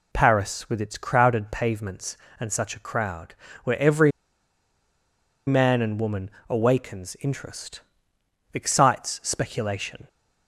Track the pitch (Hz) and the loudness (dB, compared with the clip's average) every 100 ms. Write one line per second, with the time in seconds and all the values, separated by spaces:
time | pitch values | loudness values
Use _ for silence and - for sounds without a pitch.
0 | _ - 131 107 98 - - 110 104 - | _ 2 4 4 0 -10 -6 -6 -6 -8
1 | - 127 123 120 104 - 120 107 104 90 | 0 4 4 4 -4 -4 -2 -2 -6 -10
2 | - - - - 113 - 104 - - 120 | -14 -14 -20 -10 -6 -4 -6 -8 -6 -4
3 | 104 82 85 - - - - 117 143 151 | -4 -6 -14 -20 -20 -8 -4 2 2 6
4 | 151 - _ _ _ _ _ _ _ _ | 4 4 _ _ _ _ _ _ _ _
5 | _ _ _ _ - 131 131 123 113 107 | _ _ _ _ 0 4 4 4 0 -2
6 | 110 101 98 - _ 117 117 127 - 98 | -2 -4 -8 -14 _ 0 2 2 -2 -14
7 | 90 - 139 131 - - - - _ _ | -14 -6 -6 -6 -10 -14 -16 -18 _ _
8 | _ _ _ _ _ 117 - - 135 110 | _ _ _ _ _ -8 -2 4 4 4
9 | - - - - 120 - 104 101 - - | -8 -8 -8 -4 -4 -2 -4 -4 -8 -12
10 | - _ _ _ | -20 _ _ _